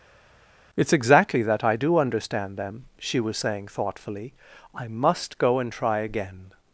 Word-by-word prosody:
"It's -, -, 0 dB
exactly 145 Hz, -, +6 dB
that 110 Hz, 0 st, 0 dB
I 110 Hz, -1 st, +3 dB
do 150 Hz, +9 st, +2 dB
understand 110 Hz, -7 st, -2 dB
them," 100 Hz, +6 st, -9 dB
she 130 Hz, -, -2 dB
was 110 Hz, -2 st, -4 dB
saying 100 Hz, -2 st, -4 dB
thoughtfully. 105 Hz, +4 st, -8 dB, 0.4 s
"I 125 Hz, -, -10 dB
must 145 Hz, +11 st, -1 dB
go 125 Hz, +1 st, +3 dB
and 120 Hz, -3 st, -4 dB
try 115 Hz, -4 st, -1 dB
again." 95 Hz, -3 st, -8 dB
110 Hz, 150 wpm, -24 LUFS, 100-125 Hz, 0.4 s, exactly